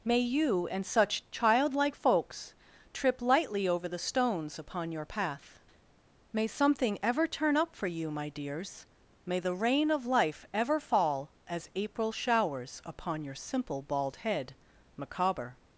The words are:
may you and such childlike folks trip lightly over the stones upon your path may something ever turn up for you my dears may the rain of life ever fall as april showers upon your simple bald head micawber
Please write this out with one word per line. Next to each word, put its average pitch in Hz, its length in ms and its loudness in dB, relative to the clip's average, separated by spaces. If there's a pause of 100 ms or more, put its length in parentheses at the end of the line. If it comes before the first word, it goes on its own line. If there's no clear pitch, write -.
may 240 160 2
you 240 480 2
and 190 180 -2
such - 460 2
childlike 269 640 2
folks - 600 0 (380)
trip 254 280 0
lightly 240 460 2
over 175 200 0
the 170 120 -4
stones 196 580 -2
upon 165 340 -6
your 156 140 -6
path 156 540 -6 (720)
may 220 140 0
something 277 560 2
ever 247 240 0
turn 302 300 0
up 330 180 0
for - 120 -4
you 165 220 -4
my 151 200 -4
dears 147 580 -8 (380)
may 180 140 -2
the 180 140 0
rain 254 380 2
of 269 160 0
life 214 460 2
ever 240 260 0
fall 151 540 0 (140)
as 175 280 -6
april 214 360 -2
showers 175 760 0
upon 160 380 -6
your 139 120 -8
simple 160 480 -4
bald 139 340 -2
head 151 380 -4 (420)
micawber 143 640 -4 (180)